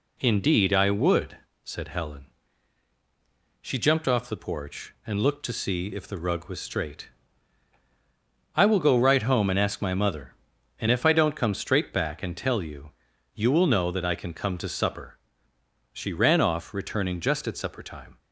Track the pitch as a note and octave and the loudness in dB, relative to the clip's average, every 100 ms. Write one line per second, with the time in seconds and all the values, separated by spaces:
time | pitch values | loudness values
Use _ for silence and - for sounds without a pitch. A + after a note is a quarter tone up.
0 | _ _ B2+ G#2 A#2 C#3 F#2+ F#2+ G2 G2+ | _ _ 2 2 2 2 4 4 4 2
1 | D3 E3 C#2+ - _ _ - - D#2+ F2 | 2 2 0 -14 _ _ -12 -10 -6 -6
2 | D#2 C#2+ C#2 _ _ _ _ _ _ _ | -6 -10 -16 _ _ _ _ _ _ _
3 | _ _ _ _ _ _ - B2+ C#3+ D#3+ | _ _ _ _ _ _ -6 0 2 2
4 | D3 A#2+ - G#2 - D#2+ D2 - - _ | 2 0 -2 -8 -4 -6 -6 -12 -16 _
5 | - G2+ B2+ C#3+ - - - F2+ F#2+ G2 | -4 0 0 0 -8 -6 -4 -4 -4 -8
6 | - F2+ F2 E2+ - F2+ - - D#2 - | -8 -4 -2 -2 -4 -10 -6 -4 -4 -10
7 | - _ _ _ _ _ _ _ _ _ | -20 _ _ _ _ _ _ _ _ _
8 | _ _ _ _ _ - G#3 G#3 C#3+ B2+ | _ _ _ _ _ 2 4 6 4 4
9 | C3 C3+ A2+ B2+ G2 F#2+ G2+ - F#2+ F#2 | 4 2 2 2 4 2 0 0 -2 0
10 | G2+ D#2 C2+ _ _ _ _ _ A#2 B2 | 0 -2 -12 _ _ _ _ _ 0 2
11 | D#3 D#3 D#3 D3 A2+ G2 - C3+ D#3+ F#2+ | 4 4 2 2 -2 -2 0 0 2 -2
12 | D#2 D2+ F#2 E2 C3 A#2 E2 C#2+ D2+ _ | -2 -4 -6 -4 -2 -2 -2 -8 -14 _
13 | _ _ _ - A2+ D3+ F3+ G2+ F2 F2+ | _ _ _ 0 2 4 4 4 2 0
14 | F2 F2 F2+ E2 G2+ F2+ F#2 - G2 - | -2 -2 -4 -4 -4 -2 -6 0 -2 -2
15 | - - _ _ _ _ _ _ _ - | -16 -20 _ _ _ _ _ _ _ -8
16 | G#2 E2+ B2 E3+ G2+ E2 - G2+ - G#2+ | -6 0 2 4 2 0 -4 -8 -4 -2
17 | F#2 F2+ A#2+ D3 - - F2+ - - C#2+ | -2 -2 -2 -2 -4 -6 -8 -8 -14 -14
18 | - B1+ _ | -16 -20 _